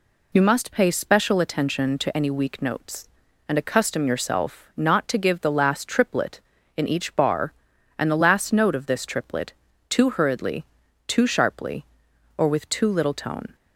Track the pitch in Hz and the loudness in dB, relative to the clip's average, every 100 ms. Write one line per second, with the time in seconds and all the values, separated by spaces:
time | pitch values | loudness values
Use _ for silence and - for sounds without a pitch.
0 | _ _ _ 190 196 247 - - 185 - | _ _ _ 4 4 2 0 0 2 0
1 | - 208 - 190 170 - 139 - 135 139 | 2 2 4 0 0 0 -2 0 -2 -2
2 | - 151 143 139 135 - 135 - - - | -2 -2 -2 -2 -4 -2 -6 -6 -10 -14
3 | - _ _ _ - 151 - 226 214 165 | -14 _ _ _ -2 -2 2 0 2 -2
4 | 139 123 - 101 76 - _ - 156 190 | -2 -2 -2 -2 -2 -6 _ -2 2 2
5 | - 220 185 175 151 147 143 139 - - | 0 -2 0 0 0 2 0 0 -4 -2
6 | 160 127 - - _ _ _ - - 160 | 0 -2 -6 -10 _ _ _ -6 -2 -2
7 | - - 131 85 120 _ _ _ _ - | -2 0 2 0 -4 _ _ _ _ -4
8 | 156 156 170 196 - 214 214 143 139 127 | -2 2 4 2 2 2 2 0 -4 -4
9 | - 131 - 80 87 _ _ _ _ - | -4 -8 -6 -8 -8 _ _ _ _ 2
10 | 254 - 147 127 98 - - _ _ _ | 2 2 -2 0 -4 -6 -12 _ _ _
11 | - - 240 - 120 - 69 73 - _ | -4 0 2 2 0 0 -8 -8 -12 _
12 | _ _ _ - 160 151 - - 220 185 | _ _ _ -2 0 0 -4 -2 0 2
13 | 147 143 - - - - _ | -2 -4 -8 -10 -12 -18 _